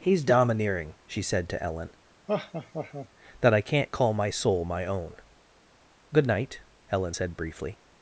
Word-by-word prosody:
"He's 185 -3 +4
domineering," 110 - +3
she - - -5
said - - -1
to - - -4
Ellen, 80 -1 -6 1.5
"that 125 -2 +7
I 105 - +7
can't 140 +6 +1
call 120 -4 +2
my 105 -1 0
soul 90 -2 +1
my 85 +1 -4
own." 95 -4 -5 1.0
"Good 150 -4 +6
night," 115 +4 -1 0.3
Ellen 95 -3 0
said 85 -1 -4
briefly. 80 -2 -8
100 Hz, 140 wpm, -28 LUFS, 85-125 Hz, 1.5 s, that